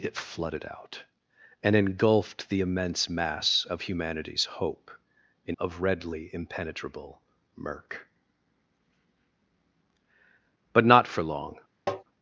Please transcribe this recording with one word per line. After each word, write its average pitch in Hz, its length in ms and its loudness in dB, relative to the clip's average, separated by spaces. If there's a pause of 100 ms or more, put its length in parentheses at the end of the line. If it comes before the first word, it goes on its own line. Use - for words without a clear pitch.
It - 140 -6
flooded 80 500 -6
out - 380 -14 (580)
and 104 140 4
engulfed 104 760 4
the 98 120 2
immense 90 460 0
mass 82 640 -2
of 87 120 -6
humanity's 82 640 -4 (140)
hope - 300 -4 (560)
in 85 160 -4
of 87 200 -6
redly 85 520 -2
impenetrable 73 880 -10 (340)
murk. - 540 -12 (2750)
But 113 120 8
not 120 220 10
for - 160 -4
long. 76 360 -6 (640)